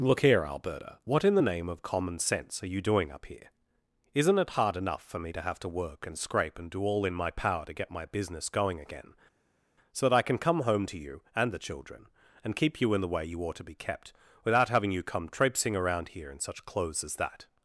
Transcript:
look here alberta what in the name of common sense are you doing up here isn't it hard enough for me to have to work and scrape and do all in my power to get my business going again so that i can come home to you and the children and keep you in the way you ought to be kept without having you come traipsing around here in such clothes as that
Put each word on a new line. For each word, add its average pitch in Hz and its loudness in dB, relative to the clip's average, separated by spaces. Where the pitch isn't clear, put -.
look 131 4
here 120 8
alberta 71 -8
what 151 2
in 202 6
the 190 6
name 87 2
of 85 -8
common 90 -2
sense - -2
are 92 -8
you 95 -2
doing 95 2
up 71 -14
here - -16
isn't 165 4
it 180 0
hard 104 2
enough 92 -2
for - -10
me 82 -6
to 82 -6
have 85 -4
to 101 -6
work 85 -4
and 82 -10
scrape 85 -2
and 85 -10
do 95 -4
all 104 2
in 90 0
my 85 -2
power 87 -2
to 82 -14
get 95 -8
my 82 -8
business 90 -6
going 95 0
again 73 -14
so - 0
that 123 6
i 120 8
can 127 2
come 170 2
home 107 4
to 92 -10
you 71 -12
and 117 2
the 82 -6
children 67 -12
and 110 -4
keep 156 0
you 110 4
in 98 2
the 90 -2
way 82 -2
you 85 -6
ought 82 -4
to - -12
be 85 -14
kept - -8
without 120 4
having 101 4
you 92 0
come 85 -6
traipsing 123 0
around 87 0
here 76 -12
in 69 -14
such - -10
clothes 82 -4
as 76 -8
that - -6